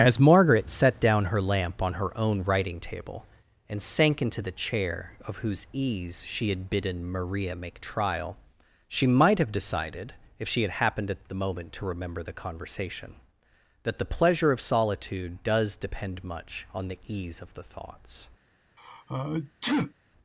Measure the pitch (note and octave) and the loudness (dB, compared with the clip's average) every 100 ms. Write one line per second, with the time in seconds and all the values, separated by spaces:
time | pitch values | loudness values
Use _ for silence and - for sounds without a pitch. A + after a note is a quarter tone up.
0 | B2 A#2 C#3+ F3+ E3+ A2+ - - C3+ - | 6 8 10 10 8 4 6 6 6 4
1 | A#2 G#2+ F#2+ G#2+ F#2+ G2 F2 - F#2 F2 | 2 4 2 0 0 0 -2 -2 -4 -2
2 | F#2+ - A2 G#2 F#2 F#2+ F#2 E2+ - F2+ | -6 -2 -2 0 0 0 -2 -8 -10 -10
3 | - F#2 - - _ _ _ G#2+ - - | -10 -14 -16 -20 _ _ _ 4 6 8
4 | D#3 D3 A#2+ - F#2+ - - A2+ F#2 E2+ | 6 2 -2 -4 -8 -8 -6 -2 -2 -6
5 | F2+ - - - A2+ F#2+ - C3+ C3+ G2+ | -12 -14 -12 -6 -4 -2 -4 -4 -4 -4
6 | F2 F2 - - A2 F#2+ F#2+ G2+ F#2+ F2+ | -4 -4 -4 -4 -2 -4 -2 -2 -2 -6
7 | F2 F#2 F2+ G2+ F#2+ F2 F2 - - - | -6 -6 -4 -4 -4 -6 -10 -12 -8 -4
8 | G2+ E2+ D#2+ G2 _ _ _ _ _ - | -2 -2 -6 -12 _ _ _ _ _ 0
9 | B2+ B2 E3 G#3 B2 G2+ - E2+ D#2+ D#2+ | 4 6 4 4 0 2 2 0 -4 -10
10 | G#2+ - - _ - - G#2 - A2+ - | -14 -16 -20 _ -4 -2 -2 0 0 0
11 | G2+ F#2+ - F#2+ G2 F2+ E2+ - F#2+ F2 | -6 -6 -8 -6 -4 -4 -10 -8 -6 -6
12 | F2 E2+ E2+ - F#2 E2 F2 - F#2 - | -6 -8 -10 -10 -10 -10 -6 -4 -4 -8
13 | F2 - _ _ _ _ _ _ A#2 - | -14 -18 _ _ _ _ _ _ -8 -6
14 | - - E3+ E3+ D#3 B2+ - A#2 A2 G2 | -6 2 2 4 2 2 2 2 2 -2
15 | - F#2+ F2+ F2 A2+ A2 G#2+ - - - | -6 -8 -8 -6 0 2 0 -2 -6 -6
16 | G2 F2+ F#2 E2 - - - F#2+ F#2+ F#2 | -8 -8 -10 -12 -10 -14 -10 -8 -8 -10
17 | - G2+ F2 - E2+ - - - - - | -8 -8 -6 -8 -10 -16 -16 -16 -16 -18
18 | - - - _ _ _ _ _ - - | -12 -12 -12 _ _ _ _ _ -20 -20
19 | _ C3 C#3+ D#3+ - _ - C#4 D#3 _ | _ -8 -4 -6 -6 _ -2 0 -2 _
20 | _ _ | _ _